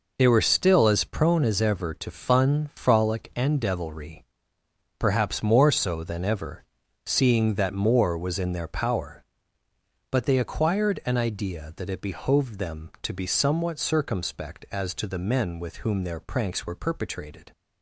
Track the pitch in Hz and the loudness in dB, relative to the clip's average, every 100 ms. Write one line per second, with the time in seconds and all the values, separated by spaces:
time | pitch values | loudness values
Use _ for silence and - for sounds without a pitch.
0 | _ - 127 117 - - 185 180 110 104 | _ 2 6 6 4 2 4 6 6 4
1 | - - 160 170 123 98 107 95 85 78 | -2 0 2 4 2 2 2 0 -4 -6
2 | - - - 127 135 147 147 - - 110 | -10 -10 2 4 4 2 -2 -2 4 4
3 | 110 110 - - 135 151 107 90 82 78 | 4 -2 -6 -2 0 2 0 -2 -4 -8
4 | 76 80 _ _ _ _ _ _ _ _ | -12 -14 _ _ _ _ _ _ _ _
5 | 110 104 104 - 107 117 147 - 95 82 | 0 2 0 -2 4 6 6 2 -2 -4
6 | 80 85 92 107 73 - _ _ _ _ | -4 -2 0 -2 -4 -10 _ _ _ _
7 | - - 131 117 110 101 95 95 104 123 | -6 2 4 4 2 2 -2 2 2 4
8 | 95 85 92 87 90 87 82 - 120 113 | 2 0 -2 -2 -2 -2 -4 -4 -2 -2
9 | - - _ _ _ _ _ _ _ _ | -6 -18 _ _ _ _ _ _ _ _
10 | _ 131 127 131 120 - 156 196 208 190 | _ -2 2 0 0 0 0 2 0 -2
11 | - 123 117 101 101 85 76 - 92 95 | -2 0 -2 -2 -6 -6 -10 -8 -6 -4
12 | 98 - - 143 131 101 87 78 80 - | -4 -4 0 2 0 -4 -6 -6 -12 -12
13 | - 95 92 - 139 165 170 160 - 156 | -10 -6 -4 0 0 0 -4 -6 -2 -2
14 | 147 95 82 - 76 - - 101 95 - | 0 -4 -4 -8 -12 -12 -8 -6 -6 -6
15 | 98 92 95 127 95 85 85 - 117 101 | -6 -4 -2 0 -2 -4 -8 -4 -2 0
16 | 90 82 - 131 101 - - 87 - 165 | -2 -6 -4 -4 -2 -4 -8 -6 -6 -4
17 | - - 73 71 - _ _ _ | -6 -8 -10 -14 -20 _ _ _